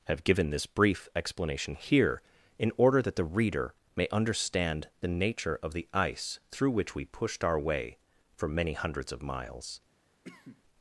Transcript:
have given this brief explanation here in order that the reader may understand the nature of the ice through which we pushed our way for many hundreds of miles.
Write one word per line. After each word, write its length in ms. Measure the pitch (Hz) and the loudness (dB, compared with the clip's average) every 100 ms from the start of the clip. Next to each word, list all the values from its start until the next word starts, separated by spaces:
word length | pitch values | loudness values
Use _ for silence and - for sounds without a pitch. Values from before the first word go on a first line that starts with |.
have 180 | - 78 | -2 -2
given 260 | - 95 78 | 4 4 4
this 160 | 73 | -2
brief 420 | - - 104 92 - | -4 4 4 4 -4
explanation 600 | 85 - - 82 71 - | -4 -4 -4 -4 -4 -6
here 460 | 73 - 143 90 58 _ _ _ - | -8 2 4 4 0 _ _ _ -2
in 120 | 113 - | -2 6
order 240 | 127 135 | 6 6
that 160 | 110 - | 2 0
the 80 | |
reader 500 | 82 92 110 80 64 _ _ - | 0 2 2 0 -4 _ _ -2
may 120 | 90 | 0
understand 760 | 104 110 104 - 92 85 78 - _ | 2 0 0 -2 0 0 -2 -6 _
the 80 | 90 | -2
nature 500 | 87 101 113 85 76 | 0 0 0 -4 -4
of 120 | - | -4
the 120 | 82 - | -6 -4
ice 480 | 95 85 - - - _ | 0 0 -2 -10 -10 _
through 180 | - 135 | -2 0
which 240 | 113 87 | 2 -2
we 100 | 73 | -4
pushed 400 | - - 113 - | -8 -4 -4 0
our 160 | 85 80 | 0 2
way 380 | 76 71 60 - _ _ _ - | 0 -2 -4 -12 _ _ _ -6
for 120 | 78 | -2
many 240 | 78 82 | 0 0
hundreds 400 | 76 82 71 65 | -2 -4 -4 -6
of 100 | 65 | -8
miles. 580 | 71 65 60 58 - - _ _ _ _ - 1017 277 - _ _ | -6 -6 -8 -12 -14 -16 _ _ _ _ -20 -20 -20 -20 _ _